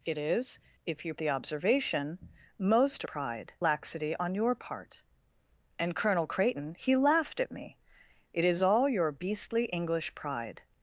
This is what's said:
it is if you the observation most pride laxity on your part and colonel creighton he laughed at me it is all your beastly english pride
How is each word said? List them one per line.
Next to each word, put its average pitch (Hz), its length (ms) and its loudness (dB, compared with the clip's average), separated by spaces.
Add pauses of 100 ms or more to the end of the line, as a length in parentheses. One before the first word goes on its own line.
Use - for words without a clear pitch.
it 156 120 -2
is 170 420 0 (280)
if 156 180 -6
you 165 120 -4
the 156 120 0
observation 151 880 0 (400)
most 226 480 2
pride 120 520 -6
laxity 151 580 0
on 180 180 -2
your 226 200 2
part - 460 -12 (800)
and 170 160 -2
colonel 180 320 2
creighton 170 500 0
he 262 180 2
laughed 294 440 2
at 135 120 -2
me - 260 -12 (560)
it 170 120 2
is 175 160 4
all 220 280 6
your 175 220 2
beastly 208 540 -2
english 165 500 -2
pride 120 480 -6 (180)